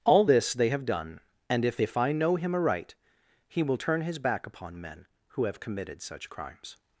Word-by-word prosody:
All 200 +3 +8
this 120 - +5
they 120 -2 +3
have 140 0 -2
done 80 -5 -4 0.3
and, 120 -1 +2
if 120 - 0
if 110 - 0
I 125 +4 +3
know 160 +3 +2
him 180 +1 -2
aright, 170 -3 0 0.5
he 165 - 0
will 135 -4 0
turn 160 +5 0
his 165 -1 -5
back - - -1
upon 85 -1 -14
men 85 +2 -14 0.2
who - - -2
have - - -5
committed - - -8
such - - -10
crimes. - - -12
130 Hz, 205 wpm, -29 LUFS, 110-165 Hz, 0.5 s, All